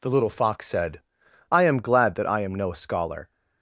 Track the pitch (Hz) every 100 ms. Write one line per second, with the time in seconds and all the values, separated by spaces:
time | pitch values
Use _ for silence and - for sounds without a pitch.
0 | 131 135 110 - 113 104 - 90 85 78
1 | _ _ _ _ _ 170 175 135 110 123
2 | 113 90 98 107 98 95 98 87 - 98
3 | 85 78 - _ _ _